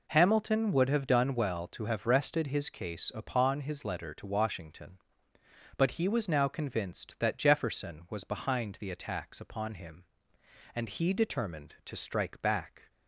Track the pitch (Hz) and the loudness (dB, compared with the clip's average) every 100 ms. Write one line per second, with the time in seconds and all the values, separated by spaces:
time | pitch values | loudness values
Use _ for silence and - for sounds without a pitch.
0 | _ 156 185 214 - 220 220 139 127 143 | _ 4 6 4 2 0 2 2 4 2
1 | 135 123 131 123 101 87 87 - 110 110 | 4 2 4 0 0 -2 -6 -6 -4 -2
2 | 117 131 - 165 147 147 139 - 113 85 | 2 2 2 -4 -2 -2 -2 -4 -8 -4
3 | - 113 - 127 131 143 139 147 104 87 | -4 -6 -2 2 2 0 -4 -4 -4 -4
4 | 80 78 101 101 107 - 80 - 85 92 | -6 -10 -2 0 0 -2 -12 -14 -16 -16
5 | _ _ _ _ _ - - - 135 - | _ _ _ _ _ -20 -20 2 2 4
6 | 180 226 196 147 139 - 143 117 95 - | 2 2 2 2 2 0 -2 0 -2 -4
7 | - - 117 - 143 147 120 - 90 80 | -6 0 0 4 4 4 2 -2 -4 -10
8 | 87 104 - 104 - 127 110 95 98 87 | -8 -8 -4 -4 0 -2 -2 -6 -6 -6
9 | - 87 - - 107 113 110 92 82 78 | -4 -6 -6 -12 -10 -6 -6 -6 -12 -14
10 | - _ _ _ _ - - - 117 - | -20 _ _ _ _ -20 -10 -8 -6 -2
11 | 165 196 220 - 101 78 76 - - - | 0 2 0 0 -4 -6 -12 -18 -6 -2
12 | - 110 92 - 104 104 - - - _ | 0 0 -2 -2 0 0 -4 -20 -20 _